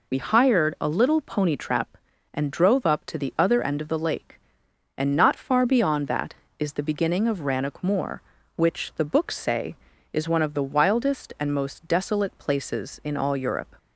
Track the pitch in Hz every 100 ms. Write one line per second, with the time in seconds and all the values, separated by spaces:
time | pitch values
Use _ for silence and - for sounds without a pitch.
0 | _ 135 - 226 269 196 156 - 151 170
1 | 254 311 - - 185 143 - 123 117 _
2 | _ _ _ - 147 - 180 262 170 151
3 | - 143 139 - 190 240 - 147 156 160
4 | 160 147 _ - _ _ _ _ _ -
5 | 139 143 220 - - 254 254 254 175 147
6 | 143 - 160 - _ _ 147 - 147 151
7 | 165 180 226 196 143 131 139 - 180 196
8 | - - _ _ _ - 165 - - -
9 | 151 294 - - - 120 160 165 _ _
10 | _ 156 156 165 156 147 139 147 165 233
11 | 269 277 - - 147 143 139 - - 170
12 | - 208 196 _ - 143 - 117 98 -
13 | 151 147 139 139 127 73 - - _